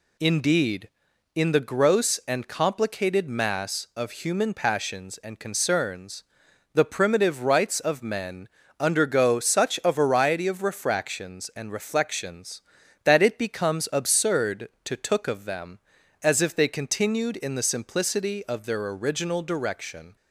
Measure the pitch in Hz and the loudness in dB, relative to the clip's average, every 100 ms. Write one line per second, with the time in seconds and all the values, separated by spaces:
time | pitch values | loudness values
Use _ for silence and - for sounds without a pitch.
0 | _ _ 160 160 139 165 127 98 - _ | _ _ 2 2 4 4 2 -2 -8 _
1 | _ _ _ 160 160 151 123 131 143 202 | _ _ _ -2 2 2 2 4 6 6
2 | 233 - - 127 - - 165 202 220 - | 2 -4 -4 -6 -6 0 0 2 -4 0
3 | 190 190 165 117 110 98 98 - - - | 0 0 -2 -2 0 -2 -4 -8 -8 -8
4 | 120 - 160 185 220 196 117 104 - 95 | -8 -6 -4 -2 -2 0 0 0 -4 -10
5 | 95 - 110 110 110 101 - 175 113 90 | -14 -14 -14 -12 -8 -2 0 0 0 -6
6 | 98 - _ _ _ _ _ 151 151 - | -12 -18 _ _ _ _ _ 2 2 2
7 | 202 226 196 139 127 143 214 - 156 143 | 2 4 2 2 2 4 2 -2 -4 -4
8 | 117 101 92 92 98 _ _ _ 151 160 | -4 -6 -6 -12 -16 _ _ _ 0 2
9 | 143 131 127 120 - - 247 - 175 147 | 4 4 4 4 2 2 2 2 0 4
10 | 139 127 139 165 185 185 196 - 131 101 | 4 4 4 2 -2 -2 -4 -2 -2 -2
11 | - - 92 92 - - 110 104 - 151 | -2 -10 -10 -12 -14 -12 -10 -10 -2 -2
12 | 151 - 92 87 90 - _ _ _ _ | 0 -4 -8 -12 -16 -18 _ _ _ _
13 | - 151 190 - 226 - 170 160 - 139 | 4 6 6 2 -6 0 -2 0 -2 -2
14 | 131 - 220 170 110 101 - _ - 127 | 2 2 2 2 0 -4 -12 _ -8 -8
15 | - 208 - 101 101 92 87 95 _ _ | -2 -2 0 -6 -6 -8 -10 -18 _ _
16 | _ _ 156 135 165 - 135 - 139 - | _ _ 2 2 0 2 0 0 -6 0
17 | 208 220 233 220 139 131 - 123 110 180 | 0 0 -4 -4 -6 -2 -2 -2 -4 -2
18 | 185 214 139 143 - 120 107 110 101 98 | -2 -2 -4 -6 -6 -6 -4 -4 -4 -2
19 | 123 151 170 175 170 165 117 95 - 82 | -4 -2 -4 -4 -4 -4 -4 -6 -10 -14
20 | 82 _ _ | -18 _ _